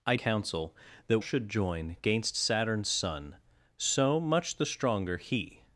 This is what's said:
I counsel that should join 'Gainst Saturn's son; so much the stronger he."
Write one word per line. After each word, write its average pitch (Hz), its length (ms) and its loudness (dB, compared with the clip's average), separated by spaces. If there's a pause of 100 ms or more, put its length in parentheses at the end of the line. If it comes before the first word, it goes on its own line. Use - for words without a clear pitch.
I 127 120 4
counsel 110 580 0 (320)
that 110 140 4
should 113 300 -2
join 85 520 0
'Gainst 110 340 0
Saturn's 110 540 0
son; 73 480 -4 (400)
so 143 420 2
much 165 380 0
the 151 80 0
stronger 98 520 -2
he." - 460 -6 (140)